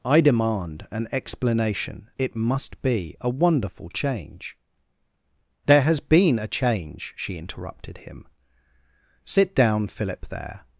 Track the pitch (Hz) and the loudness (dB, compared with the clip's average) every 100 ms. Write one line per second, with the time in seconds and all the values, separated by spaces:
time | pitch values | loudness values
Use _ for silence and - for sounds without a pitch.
0 | 127 156 147 117 113 107 87 78 - 104 | 6 6 6 4 2 0 -4 -8 -8 -6
1 | 113 135 - - 123 113 110 101 - - | -4 -4 -4 -2 0 2 0 -2 -6 -10
2 | 104 - 131 117 113 135 - - 131 113 | -14 -4 -4 0 0 0 -2 -2 0 0
3 | 82 - 123 131 175 156 95 - 85 - | -4 -4 -4 2 2 2 0 -8 -10 -4
4 | 139 120 - - - - _ _ _ _ | -4 -4 -8 -14 -16 -16 _ _ _ _
5 | _ _ _ _ _ _ - 143 135 156 | _ _ _ _ _ _ 4 4 4 0
6 | - 160 190 117 110 - 123 107 78 71 | 4 4 4 2 -2 -2 0 0 -4 -10
7 | - - - 87 85 - 92 - - 90 | -12 -10 -8 -6 -8 -10 -12 -10 -14 -12
8 | - - - _ _ _ _ _ _ _ | -14 -16 -18 _ _ _ _ _ _ _
9 | _ _ - - 190 - 117 107 104 - | _ _ -2 2 2 4 4 2 -2 -4
10 | 98 - - 85 73 - _ | -6 -6 -10 -10 -10 -14 _